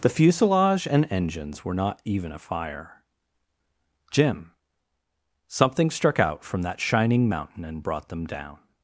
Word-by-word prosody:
The 125 - +4
fuselage 190 - +4
and 145 +2 +3
engines 80 -5 -5
were 90 - -5
not 100 +2 -3
even 100 -6 -4
afire. 80 -1 -9 1.1
Jim, 125 - +1 0.9
something 135 +5 +2
struck 155 -1 +1
out - - +1
from 95 -2 -5
that 90 +1 -6
shining 120 +1 +3
mountain 90 -4 -6
and 80 -1 -10
brought - - -6
them 85 0 -8
down!" 75 -1 -11
100 Hz, 135 wpm, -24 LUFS, -, 1.1 s, The